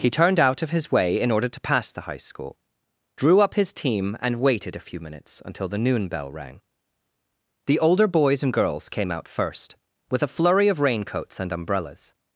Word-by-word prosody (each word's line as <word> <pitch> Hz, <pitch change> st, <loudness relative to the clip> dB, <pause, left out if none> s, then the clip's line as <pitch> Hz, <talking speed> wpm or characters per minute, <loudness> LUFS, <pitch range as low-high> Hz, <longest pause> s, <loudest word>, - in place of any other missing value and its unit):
He 125 Hz, -, +3 dB
turned 170 Hz, +7 st, +4 dB
out 135 Hz, 0 st, +4 dB
of 160 Hz, -, -4 dB
his 165 Hz, -2 st, -1 dB
way 90 Hz, -1 st, +2 dB
in 125 Hz, -, +1 dB
order 115 Hz, +2 st, +1 dB
to 120 Hz, -, -7 dB
pass -, -, 0 dB
the -, -, -11 dB
High -, -, -9 dB
School, -, -, -8 dB, 0.6 s
drew 170 Hz, +8 st, +6 dB
up 205 Hz, -1 st, +4 dB
his 200 Hz, -4 st, +2 dB
team, 105 Hz, -5 st, -2 dB
and 120 Hz, -1 st, -2 dB
waited 130 Hz, -4 st, +1 dB
a -, -, -8 dB
few 90 Hz, -, -12 dB
minutes 75 Hz, -3 st, -8 dB
until -, -, -6 dB
the 105 Hz, -, -5 dB
noon 115 Hz, -3 st, 0 dB
bell 70 Hz, -5 st, -7 dB
rang. -, -, -13 dB, 1.1 s
The 145 Hz, -, +4 dB
older 180 Hz, +7 st, +4 dB
boys 145 Hz, -7 st, +3 dB
and 135 Hz, -, +1 dB
girls -, -, -1 dB
came 100 Hz, -4 st, -3 dB
out 80 Hz, -1 st, -6 dB
first, -, -, -4 dB, 0.3 s
with 125 Hz, +3 st, 0 dB
a -, -, +1 dB
flurry 175 Hz, +8 st, +3 dB
of 195 Hz, -7 st, +1 dB
raincoats 120 Hz, -8 st, -1 dB
and 95 Hz, -1 st, -5 dB
umbrellas. 85 Hz, -2 st, -5 dB
125 Hz, 205 wpm, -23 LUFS, 100-160 Hz, 1.1 s, drew